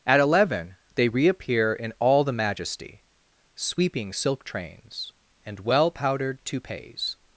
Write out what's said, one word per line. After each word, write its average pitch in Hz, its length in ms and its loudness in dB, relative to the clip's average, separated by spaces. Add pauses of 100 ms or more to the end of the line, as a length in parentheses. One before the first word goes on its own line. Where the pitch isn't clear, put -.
At 135 140 6
eleven 143 560 2 (200)
they 120 140 4
reappear 120 640 2
in 113 260 -6
all 139 260 4
the 139 80 -2
majesty 101 720 -6 (520)
sweeping 127 580 -4
silk - 320 -2
trains - 680 -12 (340)
and 101 140 -10
well 135 320 2
powdered 135 540 -4
toupees. - 720 -8 (180)